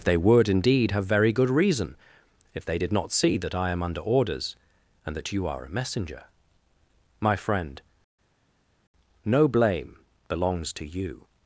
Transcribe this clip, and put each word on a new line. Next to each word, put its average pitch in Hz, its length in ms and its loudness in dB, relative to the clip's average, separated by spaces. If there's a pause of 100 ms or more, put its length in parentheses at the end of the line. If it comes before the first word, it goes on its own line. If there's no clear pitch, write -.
They 87 140 4
would, 107 320 6
indeed, 107 420 2
have 101 140 -2
very 107 260 2
good 127 180 0
reason, 127 460 0 (580)
if - 120 -10
they 85 140 -2
did 90 140 -2
not 98 200 -2
see - 260 0
that 90 180 -4
I 90 140 -2
am 87 140 -2
under 82 180 -6
orders, 90 540 -2 (500)
and 78 100 -6
that 76 160 -8
'you 98 140 -2
are 69 200 -6
a 76 60 -16
messenger, 92 520 -8 (960)
my 107 160 2
friend, 90 460 -4 (1400)
no 139 220 4
blame 101 500 2 (300)
belongs 85 460 -2
to 80 120 -10
you. 80 420 -10 (200)